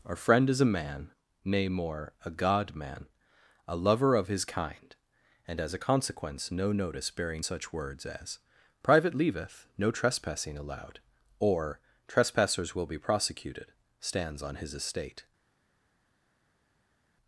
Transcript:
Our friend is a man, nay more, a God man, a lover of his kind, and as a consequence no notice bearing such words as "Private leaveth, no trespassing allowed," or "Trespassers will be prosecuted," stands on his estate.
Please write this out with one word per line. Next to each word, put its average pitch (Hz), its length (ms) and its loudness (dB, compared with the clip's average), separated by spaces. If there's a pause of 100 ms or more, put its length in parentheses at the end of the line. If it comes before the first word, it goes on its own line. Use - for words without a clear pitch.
Our 90 100 -4
friend 127 340 6
is 131 100 2
a 131 120 8
man, 76 400 -4 (340)
nay 98 220 4
more, 82 460 -4 (120)
a - 60 -4
God 95 440 2
man, 67 300 -8 (640)
a 87 80 -4
lover 113 400 4
of 98 140 2
his 98 160 0
kind, - 520 -6 (500)
and 85 140 -6
as 80 140 -4
a 92 100 -8
consequence 95 680 -2
no 95 200 0
notice 90 380 -4
bearing 80 340 -4
such - 320 -6
words 69 320 -8
as - 360 -12 (420)
"Private 160 320 6
leaveth, 127 540 -2 (100)
no 107 140 2
trespassing 78 680 -2
allowed," 71 400 -10 (400)
or 82 400 2 (300)
"Trespassers 101 680 2
will 87 120 -2
be 78 120 -8
prosecuted," - 720 -4 (300)
stands 78 420 -6
on 73 140 -8
his 73 180 -10
estate. - 520 -8 (2000)